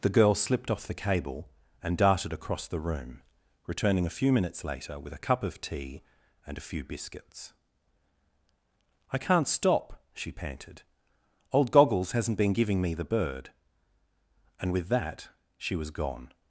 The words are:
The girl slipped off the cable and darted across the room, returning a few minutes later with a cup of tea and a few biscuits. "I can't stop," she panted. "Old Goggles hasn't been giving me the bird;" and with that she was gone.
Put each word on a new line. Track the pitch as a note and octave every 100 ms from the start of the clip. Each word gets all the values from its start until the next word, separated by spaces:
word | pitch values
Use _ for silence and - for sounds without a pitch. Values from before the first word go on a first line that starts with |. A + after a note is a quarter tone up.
The | G2+
girl | A2+ G#2+
slipped | G#2 - B2+ -
off | G#2+ -
the |
cable | - G#2 F#2 C#2+ C2+ - _ _ _
and | F2
darted | F2 G2 F#2+ E2
across | - - G2 -
the | E2+
room, | E2 D2+ B1+ A#1+ _ _ _ _ -
returning | - G#2+ F#2+ F2
a |
few | - C3+
minutes | B2+ F2 -
later | D#2 C#2 - D2
with | D2
a | -
cup | - B2
of | - -
tea | - D2+ C2+ C2+ _ _ _ _
and | - D2+
a |
few | - D#2
biscuits. | C#2 D2 - - _ - - _ _ _ _ _ _ _ _ _ _ _ _ _ _ _ _
"I | C3+
can't | - F3+ C#3+
stop," | - F#3+ E3 - - _
she | - -
panted. | - D#2+ C2+ - D2+ _ _ _ _ _ _ _
"Old | C3+ B2
Goggles | D3 C#3+ G2+ F2+
hasn't | A#2+ A2 G#2+
been | G#2
giving | G2+ G#2+ F#2+
me | F2+
the | D#2+
bird;" | D#2+ A2+ D#2 C2+ - _ _ _ _ _ _ _ _ _ _ _
and | F#2
with | F2+ E2+
that | B2 D#2+ - - _ _
she | _ -
was | F2 D#2
gone. | D#2 C#2+ B1 B1+ _ _